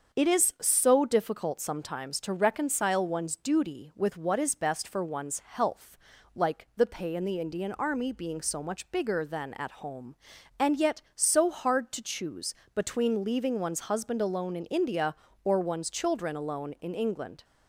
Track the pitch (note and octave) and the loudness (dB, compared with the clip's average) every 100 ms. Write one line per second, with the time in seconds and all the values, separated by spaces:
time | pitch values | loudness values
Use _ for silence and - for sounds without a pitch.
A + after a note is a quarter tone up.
0 | _ - D4 F4+ - - - - B3+ C4 | _ 2 4 4 2 0 0 4 6 6
1 | C#4 A3+ - G#3+ E3 C#3+ - D3+ - C3 | 6 2 2 -4 -4 -4 -4 -6 -6 -8
2 | C3+ C#3+ - F#3 G#3 A3 D4 - G3 F#3+ | -6 -6 -4 2 2 2 -2 0 2 2
3 | F3+ E3+ E3 - C4+ D#4+ G3 C3+ D3 - | 2 -2 -2 -6 0 2 2 -6 -14 -2
4 | G3+ F3 E3 G#3+ D4 - D#3 D#3+ - G3 | -2 0 0 0 0 0 0 0 -4 -4
5 | E3+ C#3+ C#3+ - - - G#3 - - - | -4 -4 -6 -8 -10 0 0 -2 -20 -20
6 | - - - - E3 - - - A#3 - | -20 -20 -18 0 0 0 -12 0 0 2
7 | E3+ E3+ F#3+ F3+ E3 E3+ G3 - D4 C#4 | -4 -2 -2 -2 -4 -4 -6 -2 -2 0
8 | B3+ A#3 E3+ D#3+ - D3+ D3+ F#3 - F#4 | -4 -4 -6 -4 -4 -4 -6 -8 -4 -4
9 | B3 F3+ D#3 D#3 C#3 - C#3 - D3 C3 | 0 -2 -2 -6 -6 -8 -8 -8 -10 -10
10 | B2 - - - - - C#4 C#4+ D#4 - | -14 -18 -20 -20 -20 0 2 4 2 0
11 | _ - - D4+ E4+ - B3+ B3+ A#3+ - | _ -2 4 6 4 2 2 2 0 -10
12 | - - E3+ F#2 - - - - G3+ A#3+ | -8 -6 -6 -6 -10 -10 -6 -4 -2 2
13 | A#3 A3 G3 B3 C4 A#3 F3 E3 - G#3+ | 2 2 2 0 0 0 0 -2 -2 -2
14 | A3+ A#3 G3+ F#3 F3+ F3 - E4 D#4+ E3+ | 0 0 0 0 -2 -4 -2 0 2 2
15 | D#3 - - _ G3 F#3+ F3 E3 E3 - | 0 -2 -20 _ 2 2 2 -2 -4 0
16 | E4+ D4+ F3 D3+ D3 C#3+ C#3+ - E3+ F#3+ | 0 0 -2 -4 -4 -4 -6 -8 -8 -2
17 | A3+ D#3+ A2+ F2+ _ _ | -2 -2 -8 -12 _ _